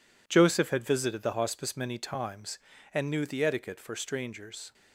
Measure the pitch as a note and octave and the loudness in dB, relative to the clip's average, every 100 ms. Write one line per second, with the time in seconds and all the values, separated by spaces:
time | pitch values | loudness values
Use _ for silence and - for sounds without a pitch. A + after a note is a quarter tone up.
0 | _ _ _ E3+ E3+ - D3+ C3+ A#2+ C3+ | _ _ _ 8 8 6 0 0 2 0
1 | C3 A2 A2+ A2 A#2 - - - B2+ A#2+ | 0 -2 -2 0 -2 -2 -8 -6 -6 -6
2 | - C3+ A2 G2+ G#2+ - - - - D3+ | -8 -6 -6 -8 -12 -14 -16 -20 -6 -4
3 | C#3+ D3+ D3 C3+ D3+ C3 - F#2 - A2+ | -2 -2 -2 0 0 0 -6 -12 -10 -10
4 | - C3+ B2 G#2 G#2 - - _ _ | -6 -6 -6 -10 -16 -16 -16 _ _